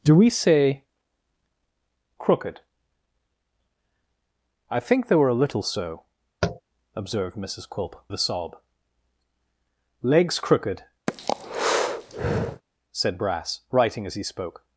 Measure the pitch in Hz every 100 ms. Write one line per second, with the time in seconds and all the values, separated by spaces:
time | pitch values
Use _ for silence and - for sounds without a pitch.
0 | - 160 233 - - 151 139 139 _ _
1 | _ _ _ _ _ _ _ _ _ _
2 | _ _ - 170 - - _ _ _ _
3 | _ _ _ _ _ _ _ _ _ _
4 | _ _ _ _ _ _ _ 123 - 262
5 | 240 170 135 120 139 113 - - 87 82
6 | _ _ _ _ - - _ _ _ -
7 | 95 110 92 104 95 - - - 87 -
8 | _ 101 - 92 82 - _ _ _ _
9 | _ _ _ _ _ _ _ _ _ _
10 | 123 156 175 - - 156 104 92 - _
11 | - - - - - - - - - -
12 | - - - - - - _ _ _ -
13 | 110 90 104 85 - - _ 131 117 -
14 | 95 101 - - 87 - _